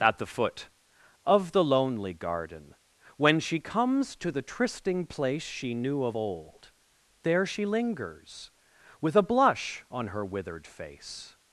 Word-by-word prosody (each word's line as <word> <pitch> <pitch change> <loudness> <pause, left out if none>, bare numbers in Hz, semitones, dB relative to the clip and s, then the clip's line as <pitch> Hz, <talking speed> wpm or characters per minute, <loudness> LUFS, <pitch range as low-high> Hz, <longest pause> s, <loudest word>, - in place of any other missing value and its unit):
At - - +6
the - - -5
foot - - -3 0.6
of 195 -4 +5
the 190 +1 +5
lonely 130 - +1
garden, 80 -3 -7 0.4
When 150 +2 +6
she 165 +1 -1
comes 250 - 0
to 175 - -4
the 140 - -3
trysting 190 - -2
place 145 0 -3
She 125 -5 -6
knew 135 +4 -2
of 120 -2 -2
old, 95 -8 -7 0.5
there 175 +3 +3
she 205 +2 -3
lingers, 205 - -4 0.5
With 160 +6 0
a 210 - +10
blush 250 +6 +3
on 115 -5 -6
her 105 -1 -4
withered 95 -5 -8
face. 70 0 -13
140 Hz, 145 wpm, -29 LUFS, -, 0.6 s, a